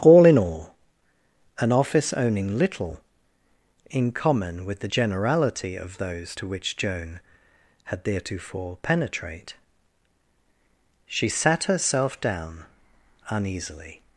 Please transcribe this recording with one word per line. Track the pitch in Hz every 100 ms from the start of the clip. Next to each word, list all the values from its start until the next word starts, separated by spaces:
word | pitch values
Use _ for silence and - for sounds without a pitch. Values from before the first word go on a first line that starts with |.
All | 160 175
in | 170 143
all, | 90 80 - _ _ _ _ _ _ _ _ -
an | 117
office | 123 139 156 -
owning | - 120 104 98 107
little | 185 - 87 - _ _ _ _ _ _ _ _ -
in | 135 120
common | - 160 127 90 87
with | 92 101
the | 110
generality | - 117 95 110 160 135 - 95 92
of | 87 92
those | 92 85 85 -
to | 95
which | 92 - -
Joan | 107 90 82 85 _ _ _ _ _ _ -
had | 95
theretofore | - 95 - 95 - 95 90 90
penetrate.... | - 170 131 - 87 80 - - _ _ _ _ _ _ _ _ _ _ _ _ _ _ _
She | - 113
sat | - 156 165
herself | - 180 - 135 135 -
down | 123 90 80 82 78 _ _ _ _ _ -
uneasily. | 107 98 92 82 78 82 - _